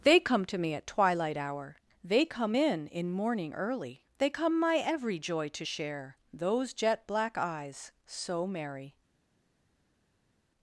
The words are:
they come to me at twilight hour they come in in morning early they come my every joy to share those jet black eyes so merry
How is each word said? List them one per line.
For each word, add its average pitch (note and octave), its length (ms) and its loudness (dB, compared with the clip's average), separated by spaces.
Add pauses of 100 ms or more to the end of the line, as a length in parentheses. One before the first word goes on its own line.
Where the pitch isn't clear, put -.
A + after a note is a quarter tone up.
they D#4+ 160 10
come A3 260 2
to G3 120 -4
me E3 160 0
at C#3 140 -8
twilight E3+ 500 4
hour C#3+ 400 -6 (260)
they G#3+ 220 4
come A#3 320 0
in A#3 320 2
in F3 240 -4
morning G3 420 -2
early F3+ 520 -6 (120)
they C#4+ 120 2
come E4 320 2
my E4 180 4
every A#3+ 420 -2
joy D#3 300 -2
to - 160 -10
share D3 540 -6 (160)
those G#3+ 400 -2
jet A3 340 0
black A3 320 -2
eyes D3+ 540 -6 (120)
so - 400 -4
merry C#3+ 520 -8 (1700)